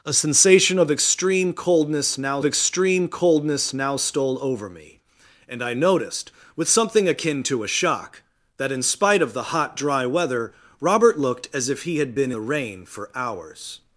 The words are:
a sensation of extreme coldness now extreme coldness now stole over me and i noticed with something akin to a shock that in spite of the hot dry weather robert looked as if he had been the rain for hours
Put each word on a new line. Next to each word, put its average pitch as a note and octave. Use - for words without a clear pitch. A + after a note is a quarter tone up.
a D3
sensation F#3
of D#3+
extreme F#3
coldness D3+
now C#3
extreme F#3
coldness D3+
now C3+
stole C3
over A#2+
me D#2+
and B2
i B2
noticed C#3+
with D#3+
something A3
akin D3
to A#2+
a G2+
shock -
that C3+
in C3
spite G3+
of B2
the A#2
hot D3+
dry C3+
weather B2+
robert G#3+
looked B2+
as C3
if C3
he E3+
had C#3
been C3
the A2+
rain A2
for G#2
hours G#2